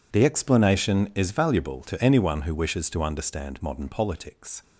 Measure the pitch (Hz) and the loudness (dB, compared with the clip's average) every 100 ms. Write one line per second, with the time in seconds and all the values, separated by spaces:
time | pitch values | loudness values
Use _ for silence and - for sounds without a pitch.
0 | _ 104 139 - - 123 104 95 - 98 | _ 4 4 2 2 4 6 4 2 0
1 | 101 - 92 - 160 104 69 65 - 95 | 0 -2 -2 0 0 0 -2 -10 -10 0
2 | 127 135 90 78 76 78 80 - 80 87 | 4 4 2 -2 -4 -2 -2 -4 -4 -4
3 | 78 73 - 76 69 67 78 65 69 - | -2 -4 -8 -8 -10 -8 -8 -6 -8 -4
4 | 107 - - _ - - _ | -4 -4 -12 _ -18 -18 _